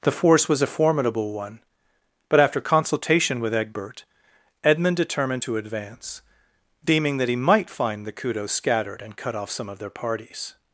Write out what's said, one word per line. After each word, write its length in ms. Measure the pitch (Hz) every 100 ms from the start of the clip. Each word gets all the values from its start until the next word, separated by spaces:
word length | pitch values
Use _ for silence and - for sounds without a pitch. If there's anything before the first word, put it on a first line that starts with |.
The 80 | 151
force 380 | - 170 160 -
was 140 | 139
a 40 | 147
formidable 640 | - 156 151 120 113 104
one, 280 | 104 101 113 _ _ _ _ _ _ _
but 120 | 156
after 200 | 143 135
consultation 800 | - 160 160 147 - 165 - 123
with 140 | 113
Egbert, 500 | 110 110 107 101 - _ _ _ _ _ _
Edmund 340 | 151 156 180 175
determined 460 | 165 - 135 127
to 160 | 127 110
advance, 640 | 107 107 101 120 - - _ _ _ _ _ _
deeming 320 | - 156 151 139
that 120 | 123
he 60 |
might 340 | 123 135 214 -
find 360 | - 120 107
the 80 | 107
Kudos 400 | - 127 107 104
scattered 500 | - - 113 101 92
and 160 | 107 -
cut 180 | 127
off 160 | 110 101
some 200 | - 104
of 100 | 98
their 120 | 104
parties. 640 | - 117 110 113 - - _ _